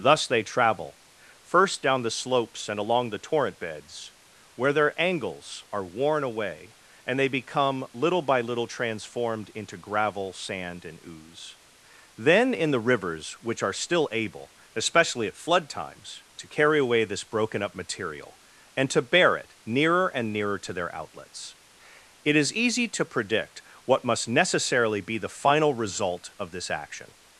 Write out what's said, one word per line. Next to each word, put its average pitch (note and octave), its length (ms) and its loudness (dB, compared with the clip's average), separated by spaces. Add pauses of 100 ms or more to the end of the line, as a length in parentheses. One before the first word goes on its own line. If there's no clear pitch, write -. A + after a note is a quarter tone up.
Thus C#3+ 240 6
they A#2+ 160 2
travel, G#2 560 0 (460)
first - 400 4
down C3+ 180 4
the A2+ 80 -2
slopes B2 580 -2
and G#2 120 -4
along A#2 320 0
the G2+ 80 -8
torrent B2 420 -2
beds, D2+ 560 -12 (420)
where C3 160 0
their D3 280 2
angles D3 760 -4
are G2+ 120 -4
worn C#3 380 0
away G#2 520 -6 (280)
and B2+ 140 -2
they C3+ 100 4
become C3+ 680 -2
little E3 280 0
by C3 200 2
little A#2 260 -2
transformed A2+ 920 -4
into G#2 220 -10
gravel, G2+ 560 -2
sand F2 500 -8
and D#2+ 220 -14
ooze; E2 500 -18 (600)
then G3 360 6
in D#3+ 180 2
the B2+ 80 2
rivers F#2+ 600 0
which A2+ 240 -4
are G2 80 0
still E3 400 0
able, F#2+ 400 -6 (240)
especially A#2+ 520 2
at - 80 -6
flood E3+ 340 0
times, - 540 -12 (120)
to - 120 -16
carry D3+ 300 4
away A#2+ 280 4
this G2 180 -6
broken G#2+ 380 -2
up G2+ 120 -4
material, F2 640 -10 (380)
and C3+ 140 0
to D#3 120 4
bear C3 360 4
it - 260 -12
nearer E3 460 2
and A2+ 240 -4
nearer G#2 240 -2
to - 160 -10
their F2 200 -6
outlets. - 600 -14 (720)
"It D3 100 4
is C#3+ 160 4
easy A#3+ 380 0
to D#3+ 160 -2
predict G2+ 560 -4 (240)
what B2+ 180 4
must A#2 240 0
necessarily B2 720 2
be A2 180 -6
the G2 140 -6
final D3 420 4
result G2 640 -4
of F#2 140 -8
this F2+ 180 -8
action. - 440 -8 (260)